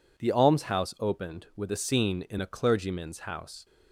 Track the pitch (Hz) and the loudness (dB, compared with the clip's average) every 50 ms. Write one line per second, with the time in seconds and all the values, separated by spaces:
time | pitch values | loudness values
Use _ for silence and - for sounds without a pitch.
0 | _ _ _ _ 113 117 101 120 131 143 156 147 - - 101 92 92 - - - | _ _ _ _ 0 2 4 6 6 6 6 4 0 -2 0 0 0 -2 -4 -4
1 | 110 104 98 - 95 85 82 90 - _ _ - 101 95 101 - - - 135 127 | -2 -2 -2 -2 -6 -8 -8 -12 -14 _ _ -10 -4 -4 -4 -4 -2 0 2 2
2 | 113 101 92 90 85 - 107 95 95 - - - - 120 117 104 90 95 92 87 | 2 2 0 -2 -6 -6 -6 -6 -6 -6 -6 0 2 2 2 2 0 -4 -4 -4
3 | 82 80 87 - - 98 85 80 80 - - - - _ _ _ _ _ | -8 -10 -12 -12 -10 -10 -10 -10 -10 -14 -18 -20 -20 _ _ _ _ _